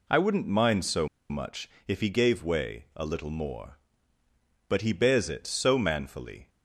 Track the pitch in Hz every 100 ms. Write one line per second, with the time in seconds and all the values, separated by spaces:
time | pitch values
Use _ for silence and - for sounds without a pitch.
0 | _ 147 196 202 107 101 117 101 - 90
1 | 76 _ _ 73 65 - - - - 98
2 | 104 113 120 101 80 80 60 55 - -
3 | 78 82 76 78 73 58 - - _ _
4 | _ _ _ _ _ _ _ 98 110 90
5 | 120 131 87 67 - - 131 135 92 76
6 | 69 - 60 50 - _